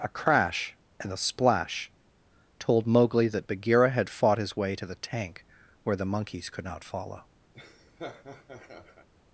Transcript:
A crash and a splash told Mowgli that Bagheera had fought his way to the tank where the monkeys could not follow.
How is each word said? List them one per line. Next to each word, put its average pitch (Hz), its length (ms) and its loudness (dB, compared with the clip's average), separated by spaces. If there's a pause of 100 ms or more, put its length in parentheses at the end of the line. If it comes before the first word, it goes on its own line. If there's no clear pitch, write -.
A 127 40 -6
crash - 680 0 (240)
and 98 140 -8
a 95 40 -8
splash - 720 0 (640)
told 113 300 2
Mowgli 117 420 4
that 104 180 -4
Bagheera 113 440 4
had 123 180 0
fought 107 300 2
his 104 180 -6
way 98 180 -2
to 95 120 -10
the 90 80 -12
tank 98 500 -10 (380)
where 104 140 -2
the 95 100 -6
monkeys 101 440 -6
could 92 180 -12
not 85 180 -12
follow. 98 440 -12 (2000)